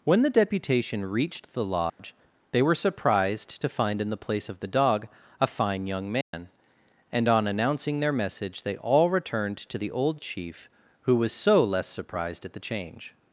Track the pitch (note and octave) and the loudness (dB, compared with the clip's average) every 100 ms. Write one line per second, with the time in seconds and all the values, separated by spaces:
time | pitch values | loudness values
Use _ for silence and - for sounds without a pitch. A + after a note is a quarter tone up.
0 | - G3 C#4 A#3+ G#3 G3 - B2 - G#2+ | 4 4 6 4 4 0 2 0 2 -4
1 | F#2+ G#2+ E3+ - - B2+ G2 F2+ E2+ - | -2 0 -2 -4 -10 -6 -2 0 0 -4
2 | - _ _ _ _ B2 C#3+ D#3+ G3 - | -20 _ _ _ _ 2 2 2 0 0
3 | C3+ G#2 F#2+ G#2+ - - C#3+ - G#2+ G#2 | 2 4 2 -2 -8 -6 -6 -2 -2 0
4 | G#2 G#2+ - G#2+ - F#2+ G2 C3 C3+ G#2+ | -4 -4 -4 -4 -4 -10 -4 2 2 0
5 | A2 - - _ C3 - G#2 G2 F#2+ F#2+ | -4 -20 -20 _ -2 0 0 0 -2 -4
6 | G2 A#2 - E2+ F#2 _ _ _ _ _ | -2 -4 -4 -12 -16 _ _ _ _ _
7 | _ A#2+ A#2 A2+ G#2 G2+ A#2+ D3 - D3 | _ 0 4 4 2 0 0 0 -2 0
8 | D3 C3+ G2 - G2 - G#2 G2 A2+ C#3+ | 0 0 -2 -4 -8 -6 -6 -6 2 4
9 | F3 F#3 - A2+ G#2 G#2 - - G#2 B2+ | 4 0 -2 -4 -4 -6 -8 -6 -4 -2
10 | C#3+ D#3 - - F2 - - _ _ _ | -2 -2 -10 -8 -8 -12 -20 _ _ _
11 | - A#2+ A#2 - - G3+ A2+ F#2 - - | 2 2 2 2 4 6 4 0 -2 -8
12 | F2+ F2+ E2+ F2 F#2 F2+ - A2 F2 - | -6 -6 -6 -6 -12 -12 -8 -6 -8 -14
13 | - _ _ | -20 _ _